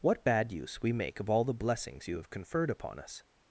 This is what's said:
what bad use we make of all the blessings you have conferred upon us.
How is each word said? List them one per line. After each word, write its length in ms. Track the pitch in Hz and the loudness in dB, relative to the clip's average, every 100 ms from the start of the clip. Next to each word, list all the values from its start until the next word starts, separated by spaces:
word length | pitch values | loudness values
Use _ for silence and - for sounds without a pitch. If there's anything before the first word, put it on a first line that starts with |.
what 220 | 156 233 | 2 2
bad 280 | - 113 113 | 4 4 2
use 300 | 85 62 - | -2 -8 -2
we 100 | 113 | 0
make 280 | 117 76 - | 2 0 -2
of 100 | 101 | 2
all 140 | 110 | 4
the 100 | 123 | 4
blessings 540 | 117 113 117 - - - | 0 0 0 -4 -10 -6
you 100 | 85 | -6
have 140 | - | -6
conferred 400 | 98 92 165 160 | -10 -4 -2 0
upon 280 | - - 50 | -2 -6 -10
us. 240 | - - _ _ _ | -14 -16 _ _ _